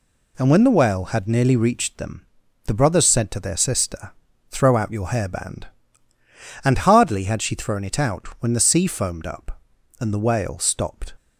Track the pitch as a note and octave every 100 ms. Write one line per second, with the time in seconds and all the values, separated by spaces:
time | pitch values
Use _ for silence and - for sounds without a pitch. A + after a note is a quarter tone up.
0 | _ _ _ - C3 E3 B3+ G3+ A#2+ F#2+
1 | F#2 A2+ G2+ A#2 B2 B2+ A#2 A#2+ - -
2 | - - _ _ _ _ - G#2 C#3+ F3
3 | - - G#2+ G#2 F#2+ G2 - A#2+ - -
4 | - _ _ _ _ - C3+ A#2+ G#2 G#2+
5 | F2+ B2 G2 F2+ - - - _ _ _
6 | _ _ _ - - - C#3 C3 - A3
7 | G3 G2 F#2+ A2 - A2 - G#2 G2 -
8 | C#3+ F2+ - - A#2 A#2 - E3+ F#3 -
9 | F#2+ E2+ E2 - - - _ _ _ _
10 | A2+ G#2 A2 A#2 F2+ - - - F2+ _
11 | - - _